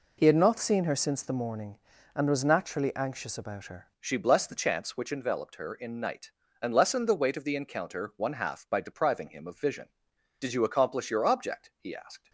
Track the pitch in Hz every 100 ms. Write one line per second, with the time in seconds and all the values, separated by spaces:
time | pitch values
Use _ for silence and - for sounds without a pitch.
0 | _ _ 156 156 190 233 - 202 165 139
1 | 156 139 - 131 117 110 104 101 _ _
2 | _ - 143 139 143 160 - 151 139 -
3 | 135 127 123 - 107 101 - 90 _ _
4 | - 127 113 165 - - 147 85 - -
5 | 123 139 120 82 71 - 82 110 117 117
6 | 110 - - _ _ _ 120 117 185 254
7 | 226 185 135 143 139 143 143 113 87 90
8 | 104 _ 113 139 90 67 - 104 95 -
9 | 156 123 78 76 85 - 147 120 - _
10 | _ _ _ _ 131 123 110 143 127 131
11 | - 110 147 254 - - _ _ 92 -
12 | - - _